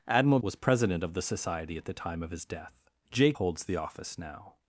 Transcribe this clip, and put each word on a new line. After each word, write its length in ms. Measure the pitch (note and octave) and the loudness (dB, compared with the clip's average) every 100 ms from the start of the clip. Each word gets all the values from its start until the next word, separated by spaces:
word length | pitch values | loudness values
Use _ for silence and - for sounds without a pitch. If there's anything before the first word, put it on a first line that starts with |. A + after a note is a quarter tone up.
| - | 2
Admiral 320 | A#2+ C#3 C3+ | 4 6 4
Was 140 | G2+ | 2
President 480 | - - B2+ A2 F2 | 0 2 4 4 2
of 80 | F2 | -2
the 100 | F2+ | -4
Society 540 | - G#2+ - E2 D#2+ D#2+ | -4 -4 -4 -6 -6 -8
at 80 | |
the 80 | - | -8
time 300 | F2+ F2+ E2 | -8 -6 -6
of 80 | E2 | -6
his 140 | E2+ | -8
death. 400 | - E2 - _ _ _ _ | -8 -12 -12 _ _ _ _
Jay 220 | A2+ C#3+ | 4 4
Holds 300 | C#3+ F2+ D#2+ | 4 -2 -2
the 140 | - F2 | -4 -4
office 420 | D#2 - - - | -6 -10 -12 -12
now. 360 | D#2+ D2 - _ | -12 -14 -20 _